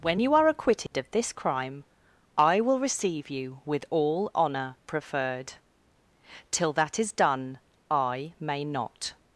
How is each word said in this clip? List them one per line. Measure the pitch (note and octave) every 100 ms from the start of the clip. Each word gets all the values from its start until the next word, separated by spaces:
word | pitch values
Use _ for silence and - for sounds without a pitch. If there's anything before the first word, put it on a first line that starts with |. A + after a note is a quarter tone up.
When | E3 F#3
you | B3+
are | D4+ D#4
acquitted | D4+ - G#3+ - C3+
of | -
this | - -
crime | - F3 C3 C3 C#3 - _ _ _ _ -
I | D#3 F#3+
will | A#3 C4
receive | C4+ - G3 D#3 -
you | C#3 C3 C3 D3
with | C#3+ C#3
all | D#3+ D3+ E3+ G#3
honour; | - D#3 C3+ C3 B2+
preferred | - D#3 - C#3+ C3 B2+ C3 - _ _ _ _ _ _ - - _
till | - E3
that | D3 D#3 -
is | A3
done, | - E3+ C3 C3 C3 _ _ _
I | D3 B2+ B2+ D3+ -
may | D3+ C#3+
not. | D3 C#3+ A2+ _ - - _